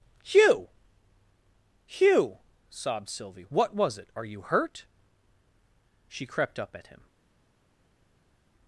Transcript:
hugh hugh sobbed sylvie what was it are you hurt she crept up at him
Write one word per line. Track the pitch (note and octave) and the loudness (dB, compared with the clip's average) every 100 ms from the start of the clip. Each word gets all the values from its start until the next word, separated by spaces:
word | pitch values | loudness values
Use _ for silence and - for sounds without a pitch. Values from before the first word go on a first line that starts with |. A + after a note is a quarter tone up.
| _ _ | _ _
hugh | - F#4+ G#4+ - - _ _ _ _ _ _ _ _ _ _ _ | 4 6 6 2 -4 _ _ _ _ _ _ _ _ _ _ _
hugh | _ - F#4+ F#4 B2+ - _ _ _ | _ 4 4 6 0 -8 _ _ _
sobbed | - C3+ A2 G2+ | -10 -8 -8 -10
sylvie | - G#2 F#2 F2+ | -14 -14 -16 -4
what | D3+ A3+ | 0 0
was | G3+ F3+ G2 | 0 -4 -4
it | - | -14
are | - | -14
you | A2+ G#2 | -12 -14
hurt | - F#3+ D#4+ - - _ _ _ _ _ _ _ _ _ _ _ _ | -2 -2 -2 -12 -20 _ _ _ _ _ _ _ _ _ _ _ _
she | - | -14
crept | C3 - C#3+ - | -8 -4 -4 -4
up | G2+ | -10
at | F2+ - | -12 -20
him | - _ _ _ _ _ _ _ _ _ _ _ _ _ _ _ _ | -20 _ _ _ _ _ _ _ _ _ _ _ _ _ _ _ _